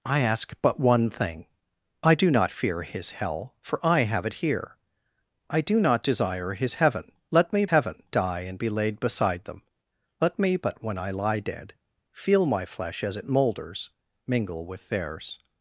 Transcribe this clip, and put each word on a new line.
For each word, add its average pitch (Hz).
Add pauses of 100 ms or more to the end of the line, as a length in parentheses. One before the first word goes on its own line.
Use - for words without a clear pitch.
"I 143
ask 113
but 123
one 120
thing; 82 (560)
I 160
do 175
not 104
fear 87
His 90
hell, 90
for -
I 165
have 104
it 110
here; - (720)
I 156
do 208
not 135
desire 92
His 123
heaven, 113 (180)
let 170
me 208
heaven 127
die 92
and 92
be 113
laid 107
beside 95
them; 82 (580)
let 170
me 190
but, -
when 110
I 92
lie 104
dead, 92 (380)
feel 196
my 98
flesh -
as 101
it -
moulders, 117 (360)
mingle 95
with 92
theirs. 82 (200)